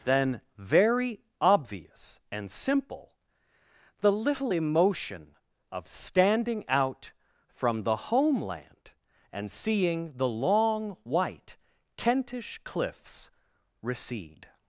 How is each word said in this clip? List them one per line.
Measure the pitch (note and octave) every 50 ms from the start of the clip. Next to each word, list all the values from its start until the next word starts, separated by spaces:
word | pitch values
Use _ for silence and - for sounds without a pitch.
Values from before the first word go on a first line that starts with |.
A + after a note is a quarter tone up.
| -
Then, | B2+ C3 C#3 C3+ C3 B2+ A2 _ _ _
very | - G2 F#2+ B2+ F3 G#3 A3+ A#3+ B3 B3 B3 A3 - _ _ _ _
obvious | - F3+ G3+ F#3 C3 - G#2 F2+ - - _ - - - - - _ _
and | G#2 G#2+ G2+ G2
simple, | - - - - C#4 C#4 C4 - - - - _ _ _ _ _ _ _ _ _ _ _ _ _ _ _ _ _ _ _
the | - G#3
little | G3 G#3+ A3+ C#4+ C#4+ - C4+ B3
emotion | F#3+ E3 D#3+ D3+ D#3 D#3+ F3+ G3+ F#3+ - - - G2 E2+ D2+ D2+ _ _ _ _ _ _ _ _
of | F#2+ F#2 F2
standing | - - - - - - F#3 F#3 G3+ G#3+ A#3 A3+ A#3+ A#3 A3 -
out | - C3 C#3 C3+ C3 - _ - - _ _ _ _ _ _ _
from | _ _ - - A#2+ A2+ A2
the | G2 A2+ A2+
homeland | - - - A3+ B3+ D4 D#4 C#4+ G3+ B2 F#2+ F2+ D#2 C#2+ - - _ _ - _ _ _ _ _ _ _ _
and | - G2+ G#2 G2+
seeing | - - - A3 A3 G#3 F#3 F3 E3 E3 E3 D#3+
the | C3 B2+ C3+
long | B2+ A2+ A2 B2+ E3 G3+ A3 A3+ A3+ A3 G#3+ A3 G#3 F#3 _ _
white | A#3 B3+ F3 F#3 C3 E2+ - _ - - _ _ _ _ _ _ _ _
Kentish | - - A#3 B3+ C4+ B3+ - B3+ B3 A3 - - - _
cliffs | - - F3+ B2 F2 - - _ - - - - - _ _ _ _ _ _ _ _ _ _
recede. | - A#2 B2 - - - C3 G#2+ F2 D2+ D#2 - - - _ _ _